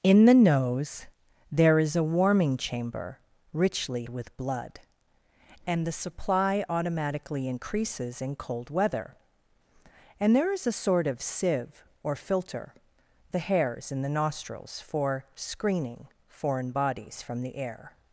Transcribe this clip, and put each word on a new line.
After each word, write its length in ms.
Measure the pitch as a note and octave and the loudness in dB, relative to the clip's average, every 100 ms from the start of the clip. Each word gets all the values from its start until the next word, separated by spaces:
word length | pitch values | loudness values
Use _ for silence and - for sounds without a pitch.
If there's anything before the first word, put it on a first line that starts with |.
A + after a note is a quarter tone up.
In 220 | F#3+ G3+ | 8 8
the 80 | A3+ | 10
nose 720 | B3+ G3+ C#3 B2+ B2 D3 - - _ _ _ _ | 10 8 6 2 -2 -4 -10 -16 _ _ _ _
there 260 | D3 E3 D#3 | 4 6 6
is 180 | D#3 | 4
a 60 | E3 | 0
warming 560 | D#3+ E3+ F#3+ G3+ D3+ C3 | 0 2 4 4 2 0
chamber, 640 | - A#2+ A#2 A2+ F2+ - _ _ _ | -4 -6 -6 -8 -10 -14 _ _ _
richly 540 | D#3 F#3 - - B2 A#2 | -2 0 -2 -6 -6 -6
with 280 | B2 A#2 - | -10 -10 -8
blood 440 | C3 B2+ A#2+ - _ _ _ _ _ _ _ - | -4 -4 -6 -18 _ _ _ _ _ _ _ -12
(and 220 | - E3+ E3 | -4 -2 -2
the 60 | |
supply 720 | D#3 F3 - - F#3+ G3 G3+ - | -4 -8 -8 0 2 2 0 -2
automatically 800 | E3+ E3+ E3 D3 D3 - C#3+ C3 | -4 -2 -2 -4 -4 -6 -6 -4
increases 760 | B2+ - G#3 A3 - B2 B2 | -6 -4 -4 -4 -6 -8 -6
in 140 | C3 | -8
cold 340 | C#3+ - A#2+ A#2+ | -8 -6 -8 -4
weather), 460 | D#3 G#3 A#2+ - - _ _ _ _ _ _ - - - _ | -2 0 -2 -8 -18 _ _ _ _ _ _ -20 -20 -20 _
and 160 | G#3 | 4
there 180 | A#3+ F4 | 4 4
is 140 | G4 A#3+ | 0 -2
a 160 | - | -2
sort 240 | - F3+ D3 | 0 2 0
of 160 | B2 | -4
sieve 600 | - - F#3 C#3 A#2+ - _ _ | -6 -2 0 0 -4 -16 _ _
or 140 | D#3 C#3+ | -6 -6
filter 580 | - F#3+ F3+ A#2+ - - _ _ _ _ _ | -2 -4 -4 -12 -12 -20 _ _ _ _ _
(the 80 | F3+ | -6
hairs 540 | D#3+ F#3+ C3+ A#2 - | 0 2 2 -2 -8
in 100 | C3+ | -4
the 60 | C#3 | -2
nostrils) 720 | D3+ D3+ - - A2 - - | 0 -2 -4 -12 -12 -12 -16
for 440 | - D#3 C#3 C3+ - - | -6 -2 -2 -2 -8 -12
"screening" 720 | - - G#3 F#3 B2+ A#2 - _ _ | -10 -4 -2 -2 -4 -8 -20 _ _
foreign 460 | - D3 C3 B2+ | -6 -2 -2 -2
bodies 500 | C3 C#3 B2 G#2+ - | -2 -2 -2 -10 -14
from 200 | - A#2+ | -8 -8
the 120 | B2+ | -6
air. 380 | - B2+ A2 - _ _ | -8 -10 -10 -18 _ _